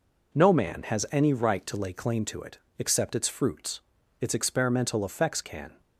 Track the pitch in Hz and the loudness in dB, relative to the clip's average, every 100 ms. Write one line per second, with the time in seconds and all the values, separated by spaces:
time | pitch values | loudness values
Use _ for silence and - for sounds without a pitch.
0 | _ _ _ 143 185 160 85 85 - 110 | _ _ _ 6 6 6 2 -6 -4 -4
1 | - 143 151 127 117 95 - 104 95 90 | 0 2 2 2 2 0 -2 -6 -6 -4
2 | 120 113 104 - - - _ - - - | -2 -2 -4 -8 -12 -18 _ -8 -2 0
3 | 107 120 - - 127 - - - _ _ | 0 -2 -4 0 -2 -2 -10 -12 _ _
4 | _ _ 120 117 - - 127 123 120 113 | _ _ -4 -2 0 0 2 2 2 0
5 | 98 - 160 - - 80 69 - _ | -2 0 -2 -2 -8 -12 -12 -18 _